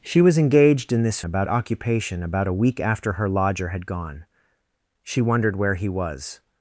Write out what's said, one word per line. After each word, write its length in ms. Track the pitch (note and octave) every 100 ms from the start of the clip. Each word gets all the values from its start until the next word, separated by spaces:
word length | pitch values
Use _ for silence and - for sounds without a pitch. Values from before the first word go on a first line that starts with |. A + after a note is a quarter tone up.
She 200 | - E3+
was 160 | F3 D#3+
engaged 520 | D3 D3 D3 C#3+ -
in 120 | A#2
this 180 | A2+ -
about 260 | E2+ F#2 G2
occupation 760 | A#2 - - A#2+ A2+ - F2
about 260 | F2 F#2+ G2
a 40 |
week 280 | F#2 B2 -
after 320 | A2 A2 A2
her 160 | F2+ G#2
lodger 400 | F#2+ F#2+ F#2+ F2+
had 180 | F2+ F2+
gone. 380 | F2+ D#2+ D2 - _ _ _ _ _ _ _
She 160 | - C3+
wondered 340 | A#2 A#2 A2
where 200 | F#2+ G2+
he 140 | F#2 G2+
was. 520 | F#2 F2 C#2 - - _ _